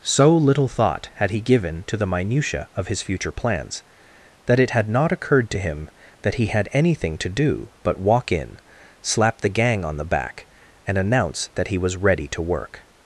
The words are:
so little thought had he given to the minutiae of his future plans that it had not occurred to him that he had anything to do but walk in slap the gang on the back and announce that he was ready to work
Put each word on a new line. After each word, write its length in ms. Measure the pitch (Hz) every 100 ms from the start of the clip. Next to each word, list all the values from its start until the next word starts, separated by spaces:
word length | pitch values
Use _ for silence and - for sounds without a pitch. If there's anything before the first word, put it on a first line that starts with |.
so 320 | - - 143
little 320 | 165 139 135 131
thought 420 | - 104 - -
had 140 | - 101
he 120 | 104
given 420 | 117 127 87 82
to 100 | -
the 120 | 107 98
minutiae 640 | 90 95 135 147 69 -
of 120 | - -
his 160 | 104
future 280 | - 92 80
plans 520 | - 120 85 57 - _ _ - - - _ -
that 120 | 123
it 120 | 127
had 180 | 120 107
not 220 | 117 160
occurred 400 | 180 - 139 113
to 80 | 101
him 300 | 95 76 78 _ - _
that 120 | 104
he 120 | - 110
had 220 | 110 101
anything 440 | 139 170 156 82 80
to 100 | 92
do 400 | 101 147 58 - _
but 160 | 90 82
walk 320 | 95 120 -
in 280 | 85 58 - _ - - _
slap 400 | - - 110 -
the 80 | 104
gang 360 | 98 120 107
on 120 | 80 76
the 80 |
back 420 | 78 80 60 - - _ - _ -
and 100 | 98
announce 520 | 95 127 85 - -
that 120 | - 90
he 100 | 92
was 200 | 90 90
ready 300 | 98 85 73
to 120 | -
work 460 | 82 80 52 - - _